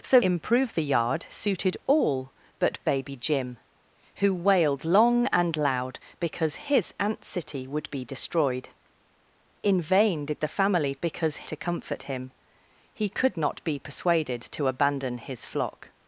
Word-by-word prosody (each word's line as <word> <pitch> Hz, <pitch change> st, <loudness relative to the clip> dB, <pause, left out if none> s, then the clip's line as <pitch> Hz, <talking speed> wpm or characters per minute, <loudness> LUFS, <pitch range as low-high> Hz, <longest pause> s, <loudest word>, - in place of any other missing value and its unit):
So 255 Hz, -, +8 dB
improve 225 Hz, +8 st, +2 dB
the 160 Hz, -, +1 dB
yard 140 Hz, +2 st, +1 dB
suited 190 Hz, -2 st, 0 dB
all 135 Hz, -, +2 dB, 0.3 s
but -, -, +1 dB
Baby 135 Hz, 0 st, -1 dB
Jim, 125 Hz, -2 st, -1 dB, 0.6 s
who 200 Hz, -1 st, +3 dB
wailed 170 Hz, -6 st, +3 dB
long 240 Hz, +8 st, +5 dB
and 170 Hz, -2 st, +3 dB
loud 130 Hz, -3 st, 0 dB, 0.2 s
because 170 Hz, -, -2 dB
his 255 Hz, -10 st, +2 dB
ant 205 Hz, +2 st, -1 dB
city 145 Hz, -6 st, -4 dB
would 150 Hz, +3 st, -5 dB
be 135 Hz, -3 st, -5 dB
destroyed. 135 Hz, 0 st, 0 dB, 0.9 s
In 195 Hz, -3 st, +3 dB
vain 185 Hz, -2 st, +3 dB
did 150 Hz, -, -4 dB
the 155 Hz, -, +1 dB
family 175 Hz, -9 st, +1 dB
because 160 Hz, -2 st, -2 dB
to 155 Hz, -, -6 dB
comfort 175 Hz, +3 st, -4 dB
him. 130 Hz, -2 st, -6 dB, 0.6 s
He 210 Hz, -, -1 dB
could 260 Hz, +6 st, 0 dB
not 155 Hz, -3 st, -1 dB
be 155 Hz, -4 st, -1 dB
persuaded 140 Hz, -4 st, 0 dB
to 140 Hz, -3 st, 0 dB
abandon 135 Hz, -1 st, 0 dB
his 125 Hz, +1 st, -6 dB
flock. -, -, -5 dB
155 Hz, 145 wpm, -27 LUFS, 135-185 Hz, 0.9 s, So